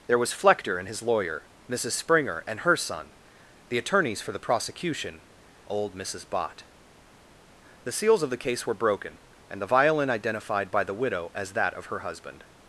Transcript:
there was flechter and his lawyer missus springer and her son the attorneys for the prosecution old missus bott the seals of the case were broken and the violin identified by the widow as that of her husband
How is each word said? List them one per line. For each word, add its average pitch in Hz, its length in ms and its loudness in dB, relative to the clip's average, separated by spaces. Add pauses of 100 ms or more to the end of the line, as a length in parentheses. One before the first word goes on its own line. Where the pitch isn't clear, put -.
there 120 100 6
was 120 160 2
flechter 151 460 4
and 92 100 -8
his 107 140 -8
lawyer 101 480 0 (180)
missus 123 280 -2
springer 120 520 2
and 110 140 -6
her 120 140 4
son 78 400 -8 (520)
the 120 100 -2
attorneys 135 440 0
for 110 100 -8
the 98 80 -8
prosecution 110 840 -4 (440)
old 104 260 -2
missus 95 320 -8
bott - 380 -4 (1200)
the 123 80 -4
seals 214 300 4
of 143 80 0
the 123 80 -2
case 123 280 -2
were 120 80 0
broken 95 460 0 (320)
and 98 80 -10
the 98 80 -4
violin 139 420 4
identified 107 600 -2
by 101 140 2
the 98 100 -4
widow 101 400 -2
as 98 200 -6
that 101 200 0
of 90 120 -12
her 98 140 -6
husband 82 460 -12 (220)